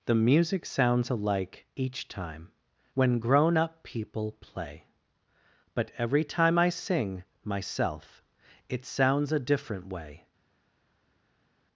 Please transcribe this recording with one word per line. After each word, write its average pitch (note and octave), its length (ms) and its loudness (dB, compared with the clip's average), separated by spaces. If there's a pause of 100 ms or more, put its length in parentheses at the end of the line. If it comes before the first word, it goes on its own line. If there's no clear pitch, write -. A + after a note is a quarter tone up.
The A#2+ 80 2
music D#3 500 4
sounds B2 460 0
alike G#2 640 -2
each B2+ 320 -6
time E2 400 -10 (480)
When B2+ 240 4
grown C#3+ 400 4
up D#3+ 260 -2
people G#2+ 560 -6
play; D#2 460 -12 (880)
But A#2 240 -2
every B2 260 0
time E3 360 2
I F3 100 4
sing, G#2 540 -2 (200)
myself, G2 800 -4 (460)
It B2+ 160 -6
sounds C#3 480 0
a D#3 60 0
different A#2 480 -2
way. D#2+ 400 -10 (1500)